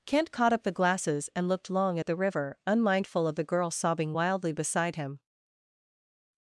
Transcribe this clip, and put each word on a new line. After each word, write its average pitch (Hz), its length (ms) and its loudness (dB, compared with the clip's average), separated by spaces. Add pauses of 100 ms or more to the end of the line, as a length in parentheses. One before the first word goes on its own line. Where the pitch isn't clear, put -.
Kent 311 260 0
caught 233 220 4
up 226 100 -2
the 202 80 0
glasses 175 640 0
and 180 120 0
looked 185 220 -2
long 185 300 0
at 160 100 -2
the 165 80 0
river, 170 500 -2
unmindful 190 640 2
of 156 80 -2
the 165 80 -2
girl 175 280 0
sobbing 160 440 -2
wildly 175 400 0
beside 165 440 -2
him. 143 260 -8 (1200)